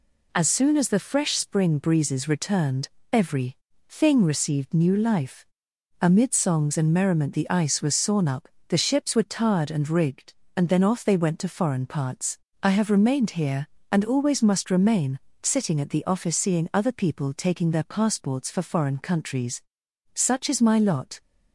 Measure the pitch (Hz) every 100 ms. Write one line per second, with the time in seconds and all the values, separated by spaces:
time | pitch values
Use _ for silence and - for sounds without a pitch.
0 | _ _ _ 180 160 - 277 302 254 202
1 | - 277 302 - - 202 180 147 165 165
2 | 147 135 139 151 - 196 143 131 135 -
3 | _ 240 175 139 127 - _ _ _ -
4 | 311 269 165 143 - 143 135 160 175 202
5 | 226 202 131 - _ _ _ _ _ _
6 | 175 190 254 - 196 160 147 165 156 170
7 | 196 165 143 151 - 180 151 - 151 -
8 | - 208 156 131 _ _ _ 247 - 285
9 | - 233 - - 226 190 147 156 147 170
10 | 151 127 - _ - - 170 185 196 240
11 | - 190 165 160 185 - 170 131 127 156
12 | 131 - - - _ _ 196 190 208 202
13 | 220 285 208 170 143 135 147 - - 202
14 | 208 269 285 277 214 196 - 185 202 220
15 | 139 135 - _ - 269 - 151 143 156
16 | - 185 175 - 208 175 165 196 233 -
17 | 180 - 139 143 185 175 165 160 - 202
18 | 220 - 143 131 - - 170 180 139 135
19 | - 170 - 131 120 - _ _ _ _
20 | _ - - 254 - 269 226 220 202 139
21 | - - _ _ _